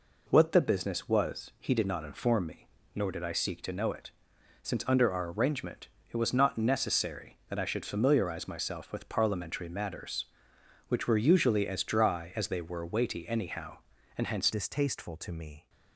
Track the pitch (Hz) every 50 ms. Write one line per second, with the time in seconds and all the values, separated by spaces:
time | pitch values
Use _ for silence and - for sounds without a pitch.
0 | _ _ _ _ _ - 127 143 160 160 - 180 131 123 104 90 - 101 90 -
1 | - - 110 107 92 78 - - - - _ _ - - 127 113 101 95 92 82
2 | 76 76 73 - - 120 117 107 90 80 82 - - _ - _ _ _ _ 104
3 | 104 95 87 87 85 85 85 - - 101 87 - - - 90 92 107 107 82 -
4 | - - _ _ _ _ _ _ _ - - _ _ - 127 117 - - 131 131
5 | 123 104 92 92 87 85 85 101 117 147 147 - - 90 - - - - _ _
6 | _ _ - 113 117 - - 127 139 135 - 117 110 120 135 - - 104 - -
7 | - 85 76 - - - - _ _ _ 101 101 95 - - 104 - - - 104
8 | 117 135 151 123 98 87 82 82 - - 87 80 - - 90 82 - - - 98
9 | - - - - 110 107 98 90 85 82 - - 90 82 85 98 104 98 85 76
10 | 71 - - - - _ _ _ _ _ _ _ _ - - _ _ _ 127 113
11 | - - 113 107 110 143 180 170 - 131 107 104 101 98 95 - - - - 110
12 | 113 101 87 85 82 87 - 113 104 - 95 87 85 85 87 85 85 87 98 113
13 | 123 - - 87 82 - 117 113 98 85 - 85 80 78 - - _ _ - _
14 | _ _ _ - 120 - 113 101 - - - 104 - - - 147 143 139 - -
15 | - 87 82 - - - 85 82 80 76 73 73 _ _ _ _ _ _ _